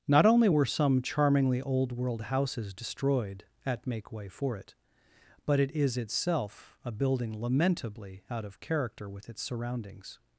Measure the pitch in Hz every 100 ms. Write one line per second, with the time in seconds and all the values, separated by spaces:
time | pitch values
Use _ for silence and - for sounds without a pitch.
0 | - 143 202 233 226 151 135 - 147 131
1 | 127 - 143 143 131 127 135 131 131 120
2 | 127 117 104 131 139 - 104 92 - -
3 | 139 135 101 98 - _ 139 120 - 113
4 | - 110 101 - 135 104 - _ _ _
5 | _ _ _ - - 143 139 156 143 120
6 | 110 - - 160 104 - - _ 127 107
7 | 135 131 117 107 120 131 180 175 113 104
8 | 101 95 _ 117 107 - - 160 123 -
9 | 101 98 - 110 - 117 120 123 98 95
10 | - - _